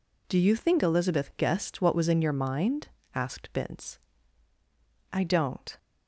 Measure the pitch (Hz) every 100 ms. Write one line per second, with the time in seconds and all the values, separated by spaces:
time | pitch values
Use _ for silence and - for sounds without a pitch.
0 | _ _ _ 180 185 226 - 349 175 165
1 | 180 160 - - 127 180 - - 180 -
2 | 165 165 160 143 131 135 202 294 - _
3 | _ 131 127 - - - - - - -
4 | _ _ _ _ _ _ _ _ _ _
5 | _ 190 175 175 139 - - - _ _